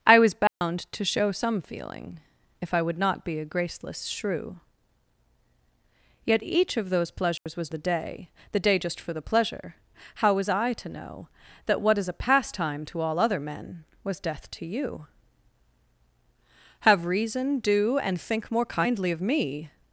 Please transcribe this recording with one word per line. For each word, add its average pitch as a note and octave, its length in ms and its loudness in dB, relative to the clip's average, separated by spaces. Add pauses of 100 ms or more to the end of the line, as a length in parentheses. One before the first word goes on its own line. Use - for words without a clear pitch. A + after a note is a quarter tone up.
I A3+ 120 10
was A3+ 160 8
bound - 600 -2
to G3+ 120 -6
show G3+ 260 0
some A3+ 300 -2
feeling, B1 580 -12 (400)
if - 140 -4
I F3 80 4
would E3 160 -2
not F#3+ 260 0
be D#3+ 140 -4
a D#3 80 -4
graceless - 600 -6
shrew. - 520 -4 (1700)
Yet A3 160 2
each E4+ 340 0
of G3+ 140 -2
those F3 220 0
pleasures E3+ 440 -2
was E3+ 140 -4
the D#3+ 80 -6
day, E3+ 520 -4 (220)
the G3+ 80 2
day G3 200 4
just - 200 -4
for E3 140 -6
the D#3 80 -6
pleasure. - 540 0 (400)
How G#3 180 4
was G3 160 0
I A3 240 0
to - 160 -10
know - 380 -12 (400)
that - 140 2
what G#3 180 4
is F3+ 80 -2
a F3 60 -4
pastime E3 720 0
to E3 140 -6
all D#3+ 200 0
other G#3 200 2
men D3+ 440 -10 (200)
was G3 160 -4
death - 320 -6
to - 140 -10
you? F3+ 400 -6 (1700)
Have F#3+ 260 6
reason, A3+ 540 0
do, G#3 420 2
and F#3 180 -2
think A3 300 -4
more A#3 160 0
kindly G#3+ 460 0
of D#3+ 100 -4
me!" D#3+ 480 -2 (220)